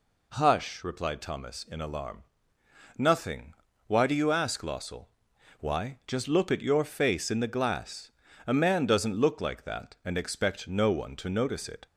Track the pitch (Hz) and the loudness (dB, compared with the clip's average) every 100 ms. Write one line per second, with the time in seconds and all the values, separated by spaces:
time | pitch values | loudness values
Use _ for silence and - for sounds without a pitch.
0 | _ _ _ 123 151 107 - - 87 78 | _ _ _ 4 4 4 0 -8 -8 -4
1 | 82 76 - 73 64 - - 80 78 73 | -4 -4 -6 -8 -8 -12 -12 -8 -6 -6
2 | 65 50 - _ _ _ _ - - - | -8 -14 -20 _ _ _ _ -20 -18 0
3 | 143 160 95 69 67 - _ _ _ 107 | 2 2 0 -8 -10 -20 _ _ _ 4
4 | 131 147 151 160 151 - 80 67 - 64 | 4 2 2 2 0 -4 -6 -8 -8 -14
5 | - _ _ _ _ _ 76 78 117 135 | -16 _ _ _ _ _ -2 -2 -4 -10
6 | - 127 131 160 185 127 127 147 147 - | -6 -4 2 2 2 0 2 2 0 2
7 | 139 85 - 113 117 127 123 76 57 - | 2 2 0 -2 0 0 0 -2 -6 -16
8 | - _ _ - - 135 170 190 123 107 | -16 _ _ -12 0 2 4 2 4 4
9 | 110 98 151 160 78 62 - 55 - - | 4 2 2 2 -6 -6 -8 -8 -10 -12
10 | 90 90 82 - 101 - - 95 107 82 | -4 -4 -4 0 -2 -2 -6 2 4 2
11 | 57 67 92 98 131 95 - - - | -4 -8 -4 0 0 -4 -8 -14 -18